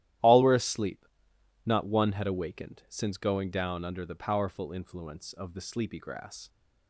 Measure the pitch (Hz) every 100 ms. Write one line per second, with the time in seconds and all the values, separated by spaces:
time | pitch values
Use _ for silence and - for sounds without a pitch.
0 | _ _ 117 127 131 127 - - 101 -
1 | _ _ _ _ _ _ 110 110 98 107
2 | 107 98 98 92 80 - - - _ -
3 | 110 95 104 98 95 92 90 87 87 90
4 | 87 82 - 104 98 - 76 92 87 90
5 | 82 76 - - 92 90 - 117 113 85
6 | - 60 - - - _ _ _